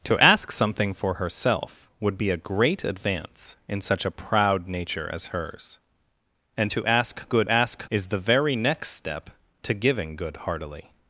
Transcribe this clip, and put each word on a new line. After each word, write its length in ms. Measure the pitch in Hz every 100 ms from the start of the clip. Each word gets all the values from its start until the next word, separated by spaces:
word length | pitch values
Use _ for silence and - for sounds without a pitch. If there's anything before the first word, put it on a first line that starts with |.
To 120 | - 113
ask 340 | 156 214 -
something 440 | - 107 101 104
for 200 | 92 98
herself 720 | 90 87 - 127 98 - - _ _
would 180 | 104 95
be 140 | 101
a 60 | 87
great 460 | - 98 127 190
advance 720 | - 95 104 90 73 - - - -
in 140 | 98
such 220 | - 95
a 80 | 95
proud 560 | - - 110 104 95 87
nature 400 | 90 87 92 80
as 140 | 80 -
hers. 500 | - 82 - - - _ _ _ _ _ _ _ -
And 140 | 104
to 160 | 117
ask 420 | 110 117 120 - -
good 220 | 117 104
ask 420 | 117 120 - -
is 160 | 107 92
the 120 | 101
very 380 | 95 127 151 123
next 340 | 120 160 -
step 400 | - 90 76 - - _ _
to 100 | -
giving 440 | 104 120 123 80 78
good 200 | 82 76
heartily. 520 | - 80 76 73 - _